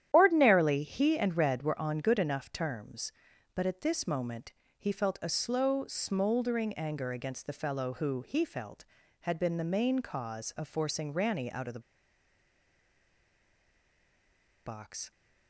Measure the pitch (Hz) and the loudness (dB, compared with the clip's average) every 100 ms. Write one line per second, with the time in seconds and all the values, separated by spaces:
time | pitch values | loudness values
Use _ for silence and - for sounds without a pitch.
0 | _ 320 381 330 262 185 156 143 151 - | _ 8 8 8 8 8 6 2 -2 0
1 | 294 320 196 165 147 127 143 - 156 156 | 2 4 0 2 2 2 -2 -2 -2 0
2 | 214 233 156 139 - - 160 113 104 113 | 2 2 0 -2 -6 -6 -4 -6 -12 -12
3 | - _ _ _ _ - 185 185 311 339 | -12 _ _ _ _ -2 -2 -2 -4 -2
4 | - 139 123 117 - _ _ _ 202 196 | -2 -2 -4 -8 -12 _ _ _ -4 0
5 | 202 - 165 - - 254 269 269 - - | -2 -2 -6 -4 -2 0 0 0 -4 -8
6 | - 190 202 240 240 233 220 - 156 151 | -4 0 2 0 0 -2 -2 -4 -4 -4
7 | 127 123 131 131 - 135 151 139 127 123 | -4 -4 -6 -8 -10 -6 -4 -2 -4 -2
8 | 147 127 127 302 330 - 104 - - _ | -2 -2 -2 -2 -2 -4 -10 -14 -20 _
9 | _ _ - 170 175 170 165 190 247 262 | _ _ -4 0 0 0 0 0 2 0
10 | - 139 117 113 - - 156 156 151 - | -2 -6 -6 -8 -8 -8 -6 -2 -2 -2
11 | 151 151 220 185 120 - 123 117 - _ | -4 -2 0 -2 -4 -6 -8 -10 -16 _
12 | _ _ _ _ _ _ _ _ _ _ | _ _ _ _ _ _ _ _ _ _
13 | _ _ _ _ _ _ _ _ _ _ | _ _ _ _ _ _ _ _ _ _
14 | _ _ _ _ _ _ - 107 104 - | _ _ _ _ _ _ -12 -12 -14 -14
15 | - _ _ _ | -14 _ _ _